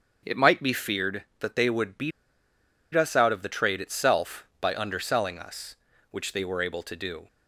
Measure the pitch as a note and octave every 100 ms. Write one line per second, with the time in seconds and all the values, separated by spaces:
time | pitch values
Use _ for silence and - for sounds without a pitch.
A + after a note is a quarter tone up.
0 | _ _ - G#2+ C#3 F#3 C#3 A#2+ - G2+
1 | F#2+ G2 - _ G#2+ - A#2+ A2+ G#2 F#2+
2 | C#3+ - _ _ _ _ _ _ _ D#3+
3 | D#3 C3+ A#2 G#2 G2 - G#2+ F#2+ - -
4 | C3+ F2+ F2 - - _ F#2 - G#2 F#2
5 | - B2+ F#2+ F2 - - - - _ _
6 | _ G2+ - G2+ F#2 F#2 F2+ F2 - E2+
7 | F#2 D#2+ E2+ _